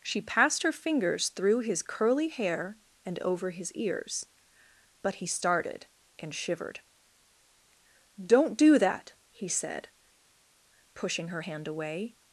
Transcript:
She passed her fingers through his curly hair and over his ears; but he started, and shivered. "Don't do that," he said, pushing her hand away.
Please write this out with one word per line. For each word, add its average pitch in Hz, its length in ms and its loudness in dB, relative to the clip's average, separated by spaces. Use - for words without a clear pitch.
She - 180 -4
passed - 420 2
her 330 80 2
fingers 277 580 0
through 202 300 2
his 220 240 -2
curly 262 440 0
hair 190 500 -4
and 180 140 -6
over 180 320 -2
his 175 220 -8
ears; - 520 -4
but 190 140 -2
he 185 100 -8
started, - 640 -2
and 156 160 -12
shivered. - 460 -6
"Don't 233 340 4
do 302 200 10
that," - 360 2
he - 180 -10
said, - 420 -4
pushing 175 340 -4
her 170 140 -6
hand 156 280 -8
away. 156 500 -6